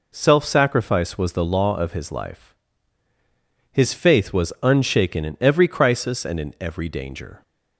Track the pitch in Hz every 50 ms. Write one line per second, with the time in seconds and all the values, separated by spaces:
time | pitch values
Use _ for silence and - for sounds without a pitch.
0 | _ _ _ - - 156 147 151 - - - 147 139 139 - 127 - - 104 90
1 | 87 - - - 92 87 - 87 85 85 92 95 98 104 101 - 85 85 - 85
2 | 71 - 71 60 50 50 50 _ _ _ _ _ _ _ _ _ _ _ _ _
3 | _ _ _ _ _ _ _ _ _ _ _ _ _ _ _ 135 131 - - -
4 | - 180 156 110 95 - - 92 85 82 - _ - 127 139 139 127 - - 120
5 | 95 85 - 85 78 78 76 _ 120 139 147 170 180 165 - - 147 123 120 -
6 | - 123 123 - - - 85 82 73 73 - _ 92 82 80 - 85 82 69 69
7 | 65 67 67 - - 50 - - _ _ _ _ _ _ _